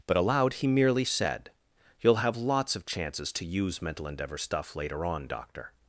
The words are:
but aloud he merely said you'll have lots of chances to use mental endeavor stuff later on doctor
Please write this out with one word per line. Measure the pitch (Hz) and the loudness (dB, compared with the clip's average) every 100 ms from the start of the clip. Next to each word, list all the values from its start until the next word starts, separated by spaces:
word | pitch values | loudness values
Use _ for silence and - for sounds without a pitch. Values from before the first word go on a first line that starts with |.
| - | 2
but | 90 | 2
aloud | 95 139 131 | 4 4 2
he | - 139 | 2 2
merely | 131 131 127 | 4 4 4
said | 127 - 180 - - _ _ _ _ _ | 0 0 -2 -2 -10 _ _ _ _ _
you'll | 113 | 6
have | 110 117 117 | 6 2 0
lots | 120 135 131 98 | 0 0 0 -6
of | - | -4
chances | 98 78 73 73 | -4 -4 -4 -6
to | - 85 | -6 -4
use | 95 95 85 | 0 0 -2
mental | 80 78 76 | -6 -4 -8
endeavor | 71 71 73 | -6 -8 -6
stuff | - 80 - 78 | -4 -4 -4 -6
later | 73 73 | -6 -2
on | 85 78 65 | -2 -2 -4
doctor | 60 - - - _ | -8 -8 -14 -16 _